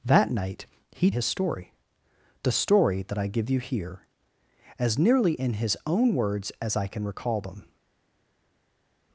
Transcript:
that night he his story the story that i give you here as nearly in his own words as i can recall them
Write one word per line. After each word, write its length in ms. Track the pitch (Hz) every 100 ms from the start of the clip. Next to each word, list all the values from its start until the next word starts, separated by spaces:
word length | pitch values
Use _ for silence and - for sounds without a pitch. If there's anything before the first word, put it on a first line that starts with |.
that 280 | 120 165 113
night 340 | 113 95 98 - _ _
he 200 | - 190
his 160 | 117
story 480 | - - 190 107 87 _ _ _ _ _ _ _
the 80 | 131
story 520 | - - 202 127 95
that 160 | 95 104
i 80 | 101
give 240 | 110 113
you 80 | 131
here 480 | - 117 87 95 _ _ _ _ _ _ - -
as 200 | 120 113
nearly 360 | 185 262 196
in 200 | 156 131
his 220 | 104 113 -
own 300 | - 185 247
words 360 | 156 104 104 - -
as 140 | 113
i 120 | 107 98
can 180 | 107
recall 360 | 101 - 120 110
them 300 | - 101 - _ _ _ _ _ _ _ _ _ _ _ _ _ _